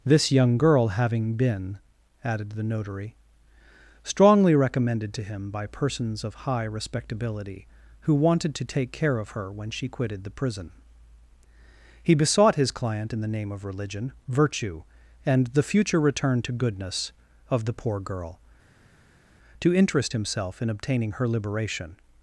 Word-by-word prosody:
This 145 +2 +5
young 125 -3 +6
girl 140 -5 +6
having 115 +1 0
been 100 -6 -1 0.5
(added 105 -2 -4
the 110 0 -6
notary) 110 -1 -6 0.9
strongly 195 -4 +7
recommended 120 -6 +1
to 110 - -6
him 100 -1 -9
by 105 0 -6
persons 120 -4 -4
of 110 +6 -8
high 125 -3 -1
respectability, 110 - -7 0.3
who 155 - +3
wanted 165 0 +3
to 135 - -5
take 125 0 -3
care 145 -7 0
of 105 0 -9
her 105 -4 -8
when 105 +1 -10
she 130 +4 -5
quitted 115 -5 -6
the 105 - -11
prison, 100 - -6 1.3
he 170 - +6
besought 200 +8 +6
his 135 -6 +2
client, 110 -1 -5
in 115 - -4
the 110 - -4
name 105 -2 -5
of 100 0 -10
religion, 100 +6 -8
virtue, 125 - 0 0.4
and 130 -1 +3
the 145 +5 +3
future 200 -1 +2
return 140 -4 +2
to 125 - -4
goodness 100 -7 -3 0.4
of 115 -4 0
the 120 - -2
poor 105 -3 -4
girl, 90 -3 -9 1.2
to 170 +1 +4
interest 185 - +3
himself 100 -4 -4
in 120 - -2
obtaining 110 0 -2
her 125 +1 -2
liberation. 105 -5 -4
115 Hz, 150 wpm, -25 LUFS, 105-130 Hz, 1.3 s, strongly